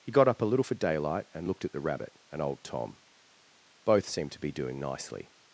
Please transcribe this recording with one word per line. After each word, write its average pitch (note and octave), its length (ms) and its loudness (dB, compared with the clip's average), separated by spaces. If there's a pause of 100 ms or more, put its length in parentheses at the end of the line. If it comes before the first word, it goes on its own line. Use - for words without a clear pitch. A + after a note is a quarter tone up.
He - 100 -10
got C3+ 160 8
up B2 140 2
a A#2 40 4
little B2 180 2
for B2+ 140 0
daylight D#2+ 600 0
and E2+ 140 -4
looked F#2 180 -2
at E2 80 -6
the D2 80 -6
rabbit C#2 320 -4 (180)
and D2+ 100 -6
old C#2 220 -4
Tom. A#1 360 -8 (840)
Both G#2+ 240 4
seemed D2 240 -6
to - 80 -16
be D2+ 100 -4
doing C2+ 300 -6
nicely. C2+ 500 -8 (220)